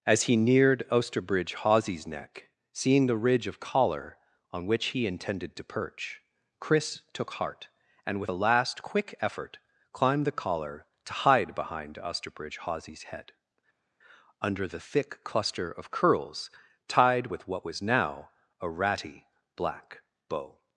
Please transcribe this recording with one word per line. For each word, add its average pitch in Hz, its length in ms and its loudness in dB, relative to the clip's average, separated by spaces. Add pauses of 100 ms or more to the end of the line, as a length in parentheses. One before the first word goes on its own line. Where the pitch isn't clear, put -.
As 110 180 4
he 127 120 4
neared 127 540 6
Osterbridge 98 680 0
Hawsey's 107 500 2
neck, 76 400 -12 (260)
seeing 135 320 4
the 120 120 2
ridge 120 280 2
of 95 140 -8
collar 82 580 0 (340)
on 87 140 -6
which 110 220 0
he 123 180 -2
intended 90 500 -6
to - 80 -12
perch, - 580 -8 (380)
Chris - 420 0 (120)
took - 200 -6
heart - 340 -8 (360)
and 98 160 -4
with 98 120 -4
a 92 160 -2
last 120 400 2
quick - 400 -4
effort, - 360 -6 (360)
climbed 139 320 2
the 143 60 0
collar 78 540 -4 (200)
to - 80 -10
hide 120 420 4
behind 76 400 -6
Osterbridge 85 640 -10
Hawsey's 80 440 -8
head, - 280 -14 (1080)
under 98 260 -2
the 85 140 -10
thick - 440 -2
cluster 98 460 -2
of - 200 -14
curls 82 580 2 (400)
tied 123 380 4
with 95 240 -8
what 90 160 -4
was 82 180 -6
now 90 480 0 (300)
a 87 100 -4
ratty 90 560 -2 (300)
black - 460 -6 (260)
bow. 71 340 -6 (140)